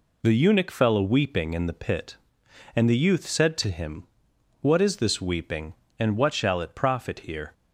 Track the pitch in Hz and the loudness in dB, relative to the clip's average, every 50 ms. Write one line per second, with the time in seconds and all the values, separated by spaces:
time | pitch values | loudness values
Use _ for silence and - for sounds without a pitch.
0 | _ _ _ _ - 117 113 117 151 196 214 196 180 - - - 131 117 110 101 | _ _ _ _ 2 2 4 6 6 4 4 4 2 -2 0 2 2 4 4 2
1 | 98 98 117 139 147 - - 92 80 80 82 85 87 85 82 _ - - 95 78 | 2 2 2 0 0 0 -2 -4 -4 -2 -2 -2 -4 -4 -6 _ -4 -4 -4 -4
2 | - - - _ _ _ _ _ _ _ _ - - - _ 117 113 117 120 123 | -6 -12 -20 _ _ _ _ _ _ _ _ -20 -20 -6 _ 2 2 2 2 2
3 | 156 196 190 151 - - - - 156 160 156 - - 107 85 80 85 76 76 - | 2 2 0 0 -2 -6 0 0 0 0 0 -2 -6 -6 -6 -6 -8 -8 -10 -12
4 | - _ _ _ _ _ _ _ _ _ _ _ - 139 156 170 196 208 180 - | -16 _ _ _ _ _ _ _ _ _ _ _ 0 2 2 4 2 0 0 0
5 | 117 101 - - 95 90 87 82 80 _ 82 78 78 78 - _ _ _ _ _ | -2 -2 -2 -2 -4 -4 -4 -4 -4 _ -8 -8 -8 -12 -14 _ _ _ _ _
6 | 113 110 104 107 139 151 - - - 101 92 87 85 - _ - - 131 131 123 | -2 0 2 2 0 0 0 0 0 0 0 0 -4 -8 _ -2 -2 -2 -2 -4
7 | - - - - - - 80 78 76 - _ _ _ _ | -6 -10 -10 -10 -12 -12 -10 -10 -10 -12 _ _ _ _